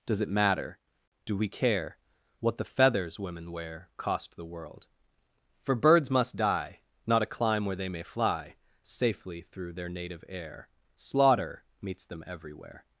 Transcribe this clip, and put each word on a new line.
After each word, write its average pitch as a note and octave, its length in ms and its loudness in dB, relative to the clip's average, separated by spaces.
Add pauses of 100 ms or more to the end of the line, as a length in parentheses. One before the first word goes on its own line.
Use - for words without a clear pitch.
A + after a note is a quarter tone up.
Does G#2 160 0
it F#2 80 0
matter, F#2+ 500 2 (460)
do G#2 120 0
we G#2+ 100 2
care G2 500 0 (420)
What A#2+ 180 0
the A2 80 -2
feathers G#2+ 540 2
women E2+ 320 -6
wear E2 460 -8
Cost - 380 -4
the E2+ 100 -10
world? E2 420 -12 (760)
For C3+ 140 0
birds D3+ 340 6
must B2+ 260 2
die; F#2+ 440 0 (260)
Not A2+ 160 4
a A2 60 0
clime G#2+ 380 0
where G2 100 0
they F#2 140 -4
may E2+ 140 -6
fly F2 520 -2 (260)
Safely F#2+ 600 -2
through F2 320 -8
their F2 160 -6
native F2 380 -8
air; E2+ 420 -10 (260)
Slaughter C3 680 2 (180)
meets F#2+ 240 -6
them E2 200 -10
everywhere. D#2+ 600 -12 (160)